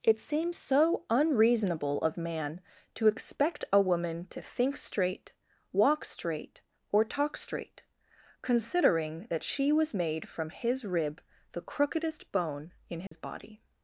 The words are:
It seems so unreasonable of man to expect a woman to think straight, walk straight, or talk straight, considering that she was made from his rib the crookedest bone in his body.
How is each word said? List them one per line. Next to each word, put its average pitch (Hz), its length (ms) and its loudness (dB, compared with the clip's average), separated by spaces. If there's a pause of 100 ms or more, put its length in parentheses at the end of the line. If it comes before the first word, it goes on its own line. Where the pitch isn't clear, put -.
It 220 160 4
seems 330 380 -2
so 320 540 2
unreasonable 220 880 2
of - 160 0
man 165 440 -4 (340)
to 226 120 2
expect - 640 0
a 202 80 6
woman 170 480 0
to - 140 -10
think 269 360 -2
straight, - 560 -2 (380)
walk 269 340 4
straight, - 580 -6 (280)
or 214 140 4
talk 294 320 -2
straight, - 460 -8 (580)
considering 196 880 2
that 165 140 -2
she 277 280 0
was 311 240 2
made 160 340 -2
from 160 220 -6
his 247 360 -4
rib 160 360 -2 (300)
the 170 100 -6
crookedest 311 720 -2
bone 156 400 -4 (160)
in 170 140 -6
his - 160 -10
body. - 440 -12 (220)